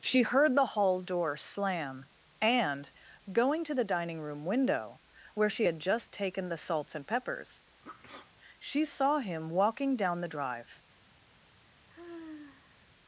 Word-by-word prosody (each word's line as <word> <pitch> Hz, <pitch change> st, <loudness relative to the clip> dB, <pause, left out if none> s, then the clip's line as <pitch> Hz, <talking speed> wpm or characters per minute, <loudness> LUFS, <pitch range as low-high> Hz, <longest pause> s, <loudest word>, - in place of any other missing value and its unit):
She 255 Hz, -1 st, +6 dB
heard 260 Hz, +3 st, +4 dB
the 270 Hz, -5 st, +3 dB
hall 185 Hz, -3 st, +3 dB
door 175 Hz, -5 st, -2 dB
slam, 155 Hz, -8 st, -1 dB, 0.3 s
and, 215 Hz, -, +2 dB, 0.4 s
going 285 Hz, -, +2 dB
to 300 Hz, -1 st, -4 dB
the 250 Hz, -, +2 dB
dining 170 Hz, -5 st, -3 dB
room 150 Hz, 0 st, -9 dB
window, 260 Hz, -, 0 dB, 0.3 s
where 210 Hz, 0 st, +3 dB
she 215 Hz, +2 st, +1 dB
had 165 Hz, -2 st, +1 dB
just 195 Hz, +8 st, -1 dB
taken 190 Hz, -2 st, -3 dB
the 170 Hz, -, -4 dB
salts 155 Hz, -2 st, -1 dB
and 150 Hz, -2 st, -9 dB
peppers, 245 Hz, +4 st, -4 dB, 0.9 s
she 290 Hz, +2 st, 0 dB
saw 290 Hz, -1 st, +3 dB
him 165 Hz, -, -6 dB
walking 225 Hz, +9 st, +2 dB
down 180 Hz, -6 st, -1 dB
the 170 Hz, -2 st, -6 dB
drive. 125 Hz, -5 st, -6 dB
195 Hz, 135 wpm, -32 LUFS, 160-250 Hz, 0.9 s, She